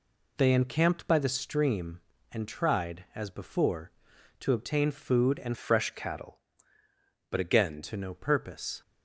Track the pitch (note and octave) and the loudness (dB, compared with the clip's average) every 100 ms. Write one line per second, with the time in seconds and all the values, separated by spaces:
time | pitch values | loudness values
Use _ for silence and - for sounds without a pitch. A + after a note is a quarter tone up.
0 | _ _ _ - C3 B2+ B2+ D#3 E3+ E3+ | _ _ _ 0 4 4 2 2 2 2
1 | - D#3+ C3+ - - D3 D3 G2+ E2+ F2 | 2 2 2 -4 -4 0 2 0 -4 -10
2 | _ _ _ A2+ G#2+ - E3 A2 E2+ E2+ | _ _ _ -6 -6 -2 2 2 0 -8
3 | - G#2+ G#2 G2 - - C#3 E2+ D#2+ _ | -12 -8 -6 -8 -6 0 2 0 -8 _
4 | _ _ _ _ - A#2+ - D3 D3 C#3 | _ _ _ _ -2 -2 0 0 0 -2
5 | - B2 B2+ C#3+ A#2+ A#2+ - A2 - - | 0 4 4 2 -4 -8 2 2 2 -6
6 | F#2 D#2+ - _ _ _ _ _ _ _ | -8 -8 -12 _ _ _ _ _ _ _
7 | _ _ _ F#2 F2+ A#2 F2+ D2+ - G2+ | _ _ _ -4 2 2 2 -4 -8 -6
8 | F#2+ F2+ - C#3+ C3 E2 - - _ _ | -6 -8 -2 -2 -2 -12 -12 -12 _ _